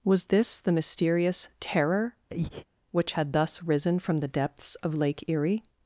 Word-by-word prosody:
Was 190 -3 +4
this 210 +4 +3
the 185 - +2
mysterious 170 +2 +1
"Terror" 195 +8 +1 0.7
which 170 -1 +1
had 155 -3 -1
thus 160 +3 +1
risen 170 +2 +2
from 175 -3 -1
the 145 -1 -2
depths 145 +1 -3
of 170 -3 -4
Lake 150 -1 -1
Erie? 165 +7 0
170 Hz, 155 wpm, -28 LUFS, 155-180 Hz, 0.7 s, Was